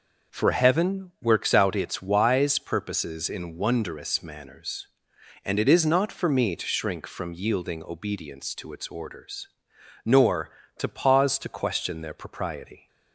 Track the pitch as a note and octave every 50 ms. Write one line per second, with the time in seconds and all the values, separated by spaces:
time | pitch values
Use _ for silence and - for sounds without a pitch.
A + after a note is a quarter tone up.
0 | _ _ _ _ _ _ - - - G2 E2 - B2+ B2+ B2+ D#3 E3+ F#3 G3 F#3+
1 | F#3+ F3+ _ _ - A#2 A2+ G#2 - - - G#2+ G2 G2 F#2 G#2 F2+ - - -
2 | G2 F#2+ G#2 G#2 A2 A#2+ B2+ C3 C#3+ D3 C#3 - _ - A2+ G#2 - - E2+ -
3 | - F2 D#2+ D#2+ D#2+ - G2+ F#2 F2 E2+ D#2+ E2 G2 A2+ B2 A#2+ G#2+ F2+ D#2 D2
4 | D2 - - - - E2 D2+ D2+ C#2+ C2+ C#2 C#2+ D#2 - - - - _ _ _
5 | _ _ _ _ - - - - _ F#2 G2 G2+ A2 B2 D#3+ F3 D#3+ D#3 D#3+ F3+
6 | G#3 - - - - D#3+ C#3+ C3 B2 G2+ E2+ - - - - - - G#2+ F2+ E2
7 | - - - - F2+ E2+ E2 E2+ G2 A2 G#2+ F#2 E2+ - E2+ D#2+ E2 F2 E2+ E2
8 | - G#2 G#2 F#2+ D#2+ C#2+ C#2 C2+ - - - - - D#2+ D2+ - - - E2+ E2
9 | D#2+ D2+ - C2+ C2 - - - - _ _ _ _ _ _ _ - - - -
10 | _ A2 B2 C#3 B2+ G#2 F2+ E2 D#2 - - - - _ _ - - A2+ _ -
11 | - C3+ C3 C3+ C#3 C#3 - - - - - - - G2 - - - - E2+ D#2+
12 | D#2+ D#2 D2+ - - - - - G2 E2+ D#2 D2 C2 - B1+ - _ _ _ _
13 | _ _